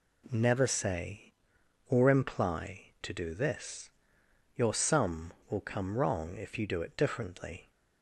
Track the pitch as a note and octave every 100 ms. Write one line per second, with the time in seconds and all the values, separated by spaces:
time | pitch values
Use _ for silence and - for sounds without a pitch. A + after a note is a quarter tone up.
0 | _ _ - A2+ A#2+ B2 C3 - G#2 F2
1 | F2 G2+ - _ _ _ _ _ _ B2
2 | C3 C3+ B2+ - G2 E2 F2 F#2+ - _
3 | - G2 E2+ E2 B2+ - - - - _
4 | _ _ _ _ _ - A#2 - - D#3
5 | G2 D#2+ F2+ - _ G#2 - G#2+ F#2+ A2
6 | D#3 F#2+ D#2+ G#2 G2+ - G2+ F2 E2 -
7 | C#3+ - G2 F2+ D#2+ D#2 _ _ _ _